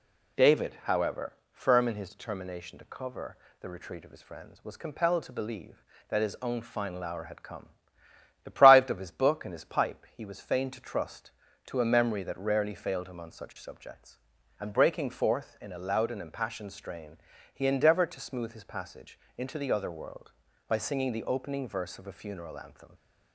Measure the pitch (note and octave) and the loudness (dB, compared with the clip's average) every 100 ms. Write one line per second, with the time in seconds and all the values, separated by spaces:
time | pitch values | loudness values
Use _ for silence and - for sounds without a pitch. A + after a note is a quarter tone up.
0 | _ _ _ - C3+ C#3 F2 - - F#2 | _ _ _ 6 6 6 0 -6 -2 0
1 | E2+ D2 - _ _ _ - B2 B2 G#2 | 0 -4 -10 _ _ _ 4 4 4 -4
2 | F#2+ - - G2 F#2 F2+ - - - - | -8 -10 -8 -8 -6 -10 -10 -16 -18 -12
3 | C3 B2 C#2+ - - _ F#2+ F2 - F2 | -10 -8 -10 -12 -20 _ -12 -10 -10 -12
4 | D#2+ - - D#2+ F#2 F#2 G#2+ - D#3+ C#3+ | -12 -20 -16 -16 -16 -14 -14 -10 -12 0
5 | E3+ F3 - A#2 A2 G#2+ - - _ - | 0 0 -4 -6 -6 -6 -10 -20 _ -20
6 | _ G#2+ G#2+ F#2 B2 A#2+ A#2 A2+ G2+ F2+ | _ 0 0 -2 -4 -4 -6 -6 -6 -6
7 | F2 E2+ E2+ E2+ - F2 D2 _ _ _ | -6 -8 -10 -14 -12 -14 -14 _ _ _
8 | - - - _ - - C3+ C3 B2+ G2 | -20 -20 -20 _ -16 10 12 12 8 -6
9 | F#2 - C3+ D#3 A2 E2 - - G#2+ - | -6 2 2 2 -6 -10 -4 -2 -2 -4
10 | - - G#2 G2 - C3 C3+ - - A#2+ | -20 -12 -12 -12 -2 -2 -2 -8 -6 -4
11 | F2+ - - _ _ _ - C3 A#2 A#2+ | -4 -10 -20 _ _ _ -6 -2 2 4
12 | A#2+ G#2+ F2+ F2 G#2 G#2 G#2 F#2+ - F#2 | 2 -2 -4 -4 0 0 0 -4 -4 -4
13 | F2+ F2+ E2 - - - - C#2 A#1 - | -6 -10 -12 -12 -14 -14 -16 -14 -16 -16
14 | - - _ _ _ _ G#2+ G#2 D3+ E3 | -20 -20 _ _ _ _ -4 4 4 4
15 | C3+ - A2+ C3 - - G#2+ F2+ F#2 G#2 | -6 0 0 0 -4 -16 -12 -8 0 0
16 | A#2 A2 D#2+ G2+ A2+ - G#2 - - E2+ | 0 -4 -10 -6 -6 -6 -12 -10 -10 -10
17 | D#2 D#2+ - - - _ C3+ C3+ D#3 E3+ | -12 -18 -20 -20 -20 _ 0 4 4 4
18 | E3+ - - B2 A#2 A2+ - G2+ F#2 C2 | 0 -4 -8 -6 -6 -10 -10 -10 -10 -14
19 | - - _ - C3 D3 C#3 G#2+ F#2+ E2 | -18 -20 _ -10 -8 -4 0 0 -2 -6
20 | D2 - - _ _ _ _ A2 - C#3 | -10 -12 -18 _ _ _ _ -2 0 -2
21 | C3 A2+ - C3 C#3+ C#3 B2+ G2 F2+ - | 0 -2 -2 -2 -2 -6 -4 -4 -6 -8
22 | F#2+ - G#2 F#2 E2+ D2 C#2+ D2 - - | -14 -10 -8 -8 -8 -10 -14 -18 -20 -20
23 | _ _ _ | _ _ _